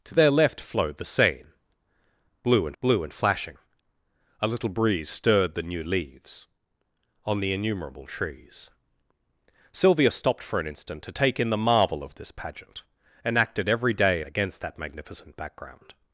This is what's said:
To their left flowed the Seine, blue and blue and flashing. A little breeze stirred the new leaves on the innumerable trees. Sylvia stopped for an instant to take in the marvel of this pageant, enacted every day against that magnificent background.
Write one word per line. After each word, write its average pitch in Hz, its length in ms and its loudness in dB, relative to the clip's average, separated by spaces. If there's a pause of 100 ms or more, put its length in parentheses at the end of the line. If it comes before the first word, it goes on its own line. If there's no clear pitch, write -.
To - 100 -16
their 156 160 8
left 147 280 4
flowed 78 380 -2
the - 80 -10
Seine, 82 480 0 (880)
blue 120 220 4
and 73 160 -6
blue 123 220 2
and 73 100 -8
flashing. - 460 -2 (840)
A 107 60 -2
little 113 220 -4
breeze 95 400 0
stirred 95 460 2
the 85 80 -4
new 85 200 -6
leaves 80 640 -6 (800)
on 104 160 -2
the 95 120 -2
innumerable 87 540 -6
trees. - 600 -10 (1040)
Sylvia 156 380 4
stopped - 320 0
for - 160 -4
an 80 80 -4
instant 78 360 -10
to - 80 -12
take 135 280 0
in 117 100 0
the 110 80 0
marvel 107 460 2
of 69 120 -16
this - 160 -12
pageant, - 520 -14 (420)
enacted 113 420 0
every 117 260 0
day 95 320 2
against 98 360 -4
that 78 160 -8
magnificent 78 580 -12
background. - 580 -14 (200)